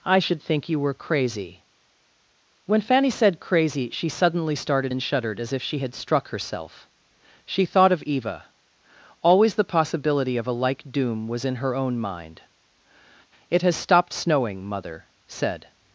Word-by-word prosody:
I 190 - +5
should 175 -4 +1
think 150 -3 -2
you 160 -3 -1
were 140 -1 -1
crazy." 120 - -3 1.0
When 215 +2 +3
Fanny 260 +5 +4
said 205 -8 +3
crazy, 155 -8 0
she 165 - -3
suddenly 165 -1 +1
started 135 -2 -1
and 130 0 -3
shuddered 120 -5 -2
as 120 +3 -5
if 130 - -3
she 150 - -3
had 130 -3 -5
struck - - -1
herself. - - -8 0.6
She 190 - +1
thought 185 +1 +6
of 180 - 0
Eva. 135 -7 -4 0.8
Always 190 +5 +6
the 210 -3 0
possibility 150 -5 +1
of 120 - -3
a 125 -1 -2
like 130 +1 -1
doom 115 -5 -2
was 120 +2 -5
in 130 -1 -2
her 130 0 -2
own 130 -2 -2
mind. 85 -7 -8 1.1
"It 175 0 +2
has 180 -1 +4
stopped 175 +1 +3
snowing, 120 - -1
mother," 95 -5 -8 0.2
said. - - -5
140 Hz, 160 wpm, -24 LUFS, 120-175 Hz, 1.1 s, thought